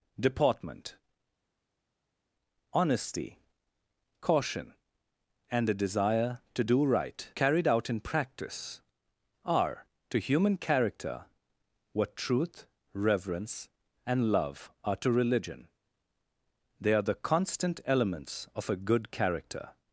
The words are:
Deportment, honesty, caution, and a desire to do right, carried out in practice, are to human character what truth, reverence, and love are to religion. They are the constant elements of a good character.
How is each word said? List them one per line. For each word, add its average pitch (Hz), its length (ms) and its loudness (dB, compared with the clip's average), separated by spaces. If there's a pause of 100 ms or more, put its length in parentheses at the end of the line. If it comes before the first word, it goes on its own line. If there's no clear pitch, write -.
(180)
Deportment, 123 760 0 (1800)
honesty, 131 680 0 (800)
caution, 135 540 0 (760)
and 120 180 2
a 104 60 2
desire 104 640 0 (160)
to 123 80 0
do 123 240 4
right, 95 500 -2
carried 151 320 2
out 117 220 2
in 113 120 -2
practice, - 800 -8 (640)
are 117 420 0 (220)
to 117 100 0
human 180 380 2
character 107 680 -2 (680)
what 104 240 0
truth, - 500 -2 (260)
reverence, 101 760 -2 (360)
and 123 260 2
love 76 400 0 (140)
are 101 120 0
to 127 140 0
religion. 117 580 0 (1120)
They 107 120 2
are 107 100 2
the 101 160 -2
constant 175 680 -2
elements 101 680 -2
of - 140 -6
a 101 80 0
good 110 340 0
character. - 600 -4 (220)